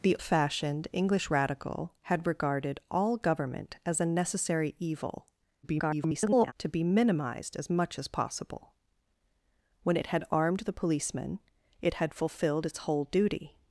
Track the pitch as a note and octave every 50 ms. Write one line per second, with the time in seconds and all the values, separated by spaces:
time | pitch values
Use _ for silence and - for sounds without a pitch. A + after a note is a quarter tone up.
0 | - F#3+ F3 - - - F3+ D#3+ D3 D3 - - - D3 C#3+ D3+ D#3 - - -
1 | F#3 G3 G3+ F#3+ - - D#3 C#3 C#3 C#3 C#3 - - - - - D#3 F3 _ _
2 | _ - F3+ E3 E3 E3+ D#3+ - - C#3+ C#3 C#3 C#3+ C#3 C#3 - _ _ - F#3
3 | G3+ A3 A#3+ A3+ - E3+ D#3+ D#3 C#3+ B2+ B2+ - - - - - _ F3 E3+ -
4 | F3 E3 E3 F3 F3+ - - F#3+ - - E3+ D#3+ D#3 D3+ - _ E3+ D#3+ D#3 D3+
5 | - - - - _ _ _ _ _ _ _ _ - - D#3 D3+ E3 D#3 D3+ D3+
6 | D3 D#3+ D#3 - A3 G#3 A#3+ B3 A3 - - - - D#3+ - E3 E3 F3 F#3+ A3
7 | B3 A#3 F3+ D3 C#3+ A#2+ A#2 - - - - - C#3+ - F3 F3 F3 - - -
8 | D#3+ - - - A#2 - - - - _ - - - - _ _ _ _ _ _
9 | _ _ _ _ _ _ _ _ _ _ _ _ _ _ _ _ _ F3 F3 -
10 | - - - E3 - - - D#3 D#3+ E3 F#3 G3 A3 - F#3+ - - E3+ D#3+ D3
11 | - - - C3+ - - F3 G3+ _ _ _ _ _ _ _ _ - E3+ - -
12 | E3 D#3 - - D#3+ D#3+ - - - D#3 D3 D#3+ D#3 D#3+ - - - - D3+ D3
13 | C#3+ - - F#3 G#3 G3+ - - - D3 _ _ _ _